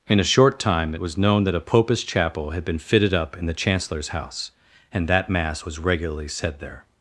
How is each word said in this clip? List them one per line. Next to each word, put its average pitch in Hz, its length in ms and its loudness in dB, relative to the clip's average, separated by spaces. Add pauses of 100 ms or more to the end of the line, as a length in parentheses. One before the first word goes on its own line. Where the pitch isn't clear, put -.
In 104 120 4
a 90 120 0
short 131 260 6
time 82 380 0
it 82 80 -6
was 87 180 -4
known 104 240 4
that 92 140 0
a 85 40 0
Popish 113 460 2
chapel 78 460 -2
had 85 140 -6
been 82 120 -4
fitted 98 380 2
up 80 200 -2
in 82 120 -6
the 82 80 -2
Chancellor's 92 540 -2
house, - 420 -8 (420)
and 85 160 -2
that 92 220 2
mass 80 340 -2
was 78 140 -10
regularly 80 500 -2
said 78 300 -6
there. - 260 -14 (160)